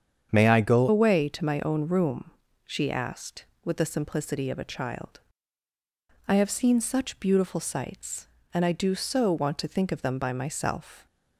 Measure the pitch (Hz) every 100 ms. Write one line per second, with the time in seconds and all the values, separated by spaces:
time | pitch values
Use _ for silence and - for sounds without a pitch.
0 | _ _ _ 107 110 113 104 120 127 214
1 | 226 180 147 - 151 147 151 156 151 185
2 | 165 123 - _ _ _ _ - 139 127
3 | 123 - - - - _ - 165 160 160
4 | 151 156 - 139 131 131 139 - 127 -
5 | - - _ _ _ _ _ _ _ _
6 | _ _ - 196 202 - 247 240 - 254
7 | 262 - 190 190 185 170 - 143 123 -
8 | - - - _ _ 175 175 170 190 190
9 | - 262 220 156 143 - - - 185 156
10 | 131 131 127 127 135 - - - - -
11 | _ _ _